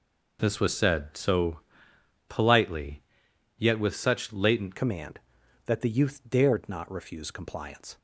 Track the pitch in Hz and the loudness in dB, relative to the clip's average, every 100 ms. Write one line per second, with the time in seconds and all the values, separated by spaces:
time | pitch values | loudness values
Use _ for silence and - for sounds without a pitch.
0 | _ _ _ _ 107 - 98 - 101 80 | _ _ _ _ -2 2 0 2 2 2
1 | 73 - - 90 85 80 _ _ - _ | -2 -6 0 2 2 -4 _ _ -20 _
2 | _ _ _ - 113 117 92 80 71 73 | _ _ _ 0 4 4 4 -6 -8 -12
3 | _ _ _ _ _ _ 110 110 104 - | _ _ _ _ _ _ 0 2 0 0
4 | 127 120 - 101 104 117 95 - 131 90 | -2 -2 -4 0 2 2 -2 -4 -4 -2
5 | 73 - _ _ _ _ - 117 120 113 | -8 -14 _ _ _ _ -4 -2 0 0
6 | 143 - - 127 139 107 - 90 85 92 | 0 -2 -2 2 4 2 -2 -10 -8 -10
7 | - 82 78 - 82 85 73 67 - - | -10 -12 -12 -12 -10 -10 -10 -14 -18 -18